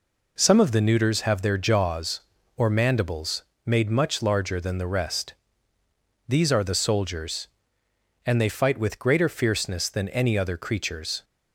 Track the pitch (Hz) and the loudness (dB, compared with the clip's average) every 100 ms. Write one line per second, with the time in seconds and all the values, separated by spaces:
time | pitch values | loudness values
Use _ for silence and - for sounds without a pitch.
0 | _ _ _ - - 214 180 110 107 113 | _ _ _ -2 4 6 6 4 4 4
1 | 110 107 - 101 104 98 92 107 90 82 | 2 0 0 0 0 0 2 2 2 -4
2 | 82 - _ _ _ - 113 107 123 123 | -6 -10 _ _ _ -2 0 2 2 0
3 | 87 80 80 - _ _ - 117 107 113 | -2 -6 -6 -8 _ _ 0 0 2 0
4 | 156 - 107 101 95 90 90 92 90 98 | 0 0 0 0 -2 -4 -4 -4 -2 -2
5 | 80 - - _ _ _ _ _ _ _ | -2 -6 -8 _ _ _ _ _ _ _
6 | _ _ - 139 165 120 95 95 - 104 | _ _ -2 0 2 2 0 -2 0 0
7 | 92 85 82 - - _ _ _ _ _ | -2 -6 -8 -10 -12 _ _ _ _ _
8 | _ _ - 120 110 - 135 135 107 - | _ _ -2 2 2 2 0 2 -2 -2
9 | 127 160 170 - 117 104 - 90 - 107 | 0 2 2 0 0 0 -4 -6 -4 -4
10 | 98 120 127 104 92 85 - 104 - 82 | -4 0 0 0 -2 -4 -4 -4 -4 -8
11 | 78 - _ _ _ | -10 -10 _ _ _